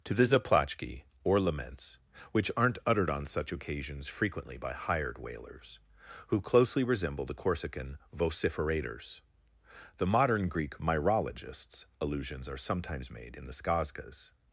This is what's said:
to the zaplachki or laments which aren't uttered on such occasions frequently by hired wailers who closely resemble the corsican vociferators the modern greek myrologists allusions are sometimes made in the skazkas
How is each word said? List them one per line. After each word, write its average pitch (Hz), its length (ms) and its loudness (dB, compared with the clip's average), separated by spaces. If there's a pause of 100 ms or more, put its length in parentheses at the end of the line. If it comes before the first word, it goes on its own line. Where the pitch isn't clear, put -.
to - 80 -2
the 107 100 6
zaplachki 123 800 4 (200)
or 95 160 6
laments 71 600 -2 (320)
which 107 260 2
aren't 120 280 2
uttered 101 240 4
on 71 160 -2
such 73 260 -2
occasions 71 560 -6
frequently - 500 -4
by 62 160 -6
hired 71 460 -2
wailers 58 600 -12 (480)
who 107 140 2
closely 123 420 6
resemble 85 420 0
the 64 100 -6
corsican 73 640 -2 (160)
vociferators 78 1080 0 (760)
the 92 100 2
modern 110 400 4
greek 82 320 -2
myrologists 78 1080 0 (160)
allusions 71 480 -4
are 69 80 -8
sometimes 80 540 -4
made 58 240 -14
in - 80 -14
the 65 100 -8
skazkas - 760 -2 (220)